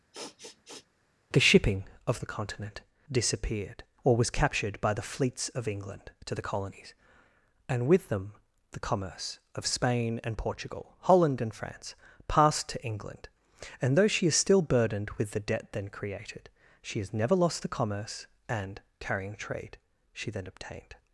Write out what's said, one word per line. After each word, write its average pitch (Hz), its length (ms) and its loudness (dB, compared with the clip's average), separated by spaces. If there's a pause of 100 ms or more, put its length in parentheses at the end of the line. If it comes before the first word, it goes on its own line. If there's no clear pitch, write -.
(1300)
The 143 80 6
shipping 101 460 6 (200)
of - 140 0
the - 60 -8
continent - 560 -8 (280)
disappeared 110 720 -2 (200)
or 123 140 6
was 120 120 4
captured - 520 0
by 107 100 2
the 101 100 -2
fleets - 480 -2
of 117 160 -6
England; 101 460 -8 (140)
to - 80 -6
the 110 80 -6
colonies, - 520 -6 (760)
and 123 180 0
with 185 220 4
them 101 240 -4 (380)
the - 80 -10
commerce, - 600 -4 (160)
of 107 100 -6
Spain 120 580 0
and 113 140 -4
Portugal, - 680 -6
Holland 170 380 6
and 110 140 -2
France, - 400 -12 (340)
passed 151 420 4
to - 140 -8
England; - 460 -8 (500)
and 135 160 4
though 202 120 6
she - 180 2
is 147 100 4
still 196 280 4
burdened 110 480 2
with 110 200 -2
the 107 80 -2
debt 110 320 -4
then 98 180 -6
created, - 600 -10 (320)
she - 160 -8
has 101 160 -4
never 113 220 4
lost 175 260 2
the - 60 -8
commerce 104 580 -4 (220)
and 98 340 -6 (160)
carrying 101 380 -4
trade - 420 -10 (340)
she - 200 -8
then 95 160 -8
obtained. - 480 -14 (180)